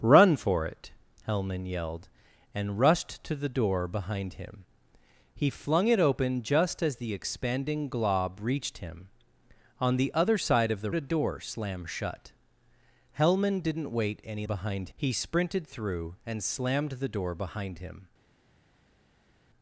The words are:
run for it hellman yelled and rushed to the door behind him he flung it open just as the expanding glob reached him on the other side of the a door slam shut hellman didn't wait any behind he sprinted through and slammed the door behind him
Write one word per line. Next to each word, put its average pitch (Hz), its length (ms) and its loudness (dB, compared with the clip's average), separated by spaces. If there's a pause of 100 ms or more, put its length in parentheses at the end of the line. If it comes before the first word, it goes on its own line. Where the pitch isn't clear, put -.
run 160 320 10
for 87 300 0
it - 280 -12 (340)
hellman 95 400 -2
yelled 85 420 -6 (460)
and 101 240 -2
rushed 151 440 2
to 156 120 -6
the 143 140 -6
door 98 380 0
behind 98 460 -6
him 95 320 -14 (680)
he 143 160 0
flung 170 360 0
it 233 120 4
open 131 420 2
just 151 400 0
as 151 140 0
the 113 180 -6
expanding 135 760 -4
glob 98 540 0
reached 131 380 -2
him 85 300 -12 (680)
on 127 180 2
the 131 180 2
other 185 240 4
side 117 320 4
of 101 100 0
the 107 120 -2
a 165 80 0
door 135 380 0
slam 95 440 -6
shut - 480 -6 (840)
hellman 190 440 4
didn't 151 300 -2
wait 110 320 0
any 107 220 -6
behind 98 540 -4
he 135 160 0
sprinted 175 560 -2
through 90 560 -4
and 110 180 -4
slammed 135 500 -2
the 127 180 -4
door 92 240 -2
behind 92 460 -6
him 87 280 -12 (1500)